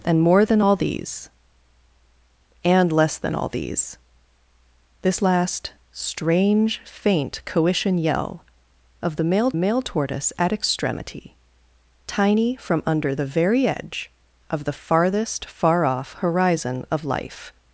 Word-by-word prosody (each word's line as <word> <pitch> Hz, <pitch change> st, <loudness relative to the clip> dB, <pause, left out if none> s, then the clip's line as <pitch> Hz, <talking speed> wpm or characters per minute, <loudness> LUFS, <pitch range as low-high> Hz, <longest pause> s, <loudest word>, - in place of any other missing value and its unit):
And 165 Hz, -1 st, +3 dB
more 180 Hz, +5 st, +6 dB
than 220 Hz, -1 st, +4 dB
all 200 Hz, -1 st, +5 dB
these, -, -, -5 dB, 1.3 s
And 180 Hz, 0 st, +5 dB
less 155 Hz, -1 st, +3 dB
than -, -, -4 dB
all -, -, -3 dB
these, -, -, -3 dB, 1.0 s
This 185 Hz, +1 st, 0 dB
last, 180 Hz, -2 st, +1 dB, 0.2 s
Strange, 200 Hz, -, +1 dB
faint 175 Hz, -10 st, -1 dB
coition 180 Hz, +2 st, +1 dB
yell 160 Hz, -2 st, -2 dB, 0.6 s
Of 155 Hz, -3 st, -3 dB
the 165 Hz, -, 0 dB
male 210 Hz, +9 st, +2 dB
male 205 Hz, +9 st, +1 dB
tortoise 140 Hz, -, -2 dB
at 175 Hz, +3 st, +1 dB
extremity, 210 Hz, -, -3 dB, 0.7 s
Tiny 215 Hz, +5 st, +2 dB
from 170 Hz, -, -2 dB
under 155 Hz, -4 st, 0 dB
the 145 Hz, -, -2 dB
very 180 Hz, -, +2 dB
edge -, -, -5 dB, 0.4 s
of 155 Hz, -2 st, -4 dB
the 145 Hz, 0 st, -3 dB
farthest 185 Hz, +9 st, 0 dB
far 165 Hz, 0 st, +2 dB
off 130 Hz, 0 st, -3 dB
horizon 170 Hz, -8 st, 0 dB
of 160 Hz, -1 st, -3 dB
life. 130 Hz, -, -6 dB
175 Hz, 125 wpm, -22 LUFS, 160-200 Hz, 1.3 s, more